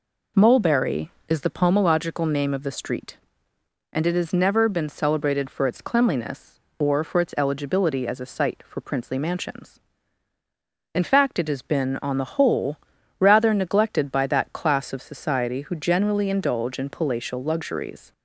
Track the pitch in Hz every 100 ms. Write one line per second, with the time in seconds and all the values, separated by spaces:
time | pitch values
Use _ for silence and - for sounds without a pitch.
0 | _ _ _ - 220 254 175 139 135 143
1 | 160 _ _ 160 160 - 180 196 185 160
2 | 165 - 160 147 143 139 143 - - 127
3 | - - _ _ _ _ _ _ _ 156
4 | 165 175 170 180 185 214 226 180 151 -
5 | 151 156 143 139 139 - 135 - - 233
6 | 240 135 113 - _ _ _ _ 147 143
7 | 160 175 175 - 139 139 143 190 180 135
8 | 117 135 127 - - - - - - 135
9 | - 131 156 180 - - - _ _ _
10 | _ _ _ _ _ _ _ _ _ 175
11 | 180 277 277 - 156 139 _ 143 131 135
12 | 147 135 131 - 277 127 98 156 _ _
13 | _ _ 190 214 220 208 185 202 220 -
14 | 143 139 139 139 - - 160 139 - 135
15 | - - - 135 120 127 143 165 170 175
16 | 208 208 196 196 156 120 120 - 135 -
17 | 151 120 - 127 139 165 - 78 62 -
18 | - _